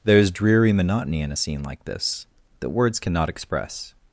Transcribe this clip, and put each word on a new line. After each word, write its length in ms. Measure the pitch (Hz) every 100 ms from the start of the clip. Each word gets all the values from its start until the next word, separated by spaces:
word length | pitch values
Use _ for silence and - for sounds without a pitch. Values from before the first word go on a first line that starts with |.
There 140 | 107 104
is 140 | 98
dreary 420 | 90 107 110 113
monotony 480 | 101 90 110 - 78
in 100 | 73
a 60 |
scene 260 | 71 - 71
like 220 | 71 67
this, 400 | - 50 - - - _ _ _
that 80 | 64
words 300 | 95 120 113
cannot 300 | - 85 78
express. 640 | - - 71 50 - - _ _